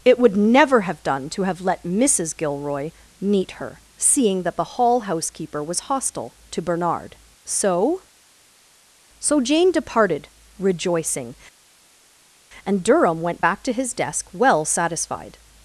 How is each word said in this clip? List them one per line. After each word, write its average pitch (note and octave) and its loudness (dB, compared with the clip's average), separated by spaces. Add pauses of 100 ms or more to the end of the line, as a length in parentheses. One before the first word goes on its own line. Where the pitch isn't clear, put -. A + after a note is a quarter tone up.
It B3 6
would A#3+ 4
never A#3+ 6
have F3+ -6
done C3+ -2
to G3 -4
have F3+ -4
let F3+ -2
Missus F#3 0
Gilroy C#3+ -6 (280)
meet G3 0
her, - -12 (160)
seeing F#3+ 2
that E3+ -4
the - -6
Hall A#3+ 2
housekeeper E3 -6
was E3+ -6
hostile F#3 -6 (160)
to G3 -6
Bernard. E3 -4 (280)
So G#3 0 (1160)
So D4 0
Jane D#4 2
departed G#3+ 0 (280)
rejoicing, E3+ -2 (1300)
and F#3+ -2
Durham G#3+ 4
went E3+ -4
back F3 2
to C4 -2
his A#3+ -4
desk D3+ -6
well F#3 2
satisfied. - -4 (280)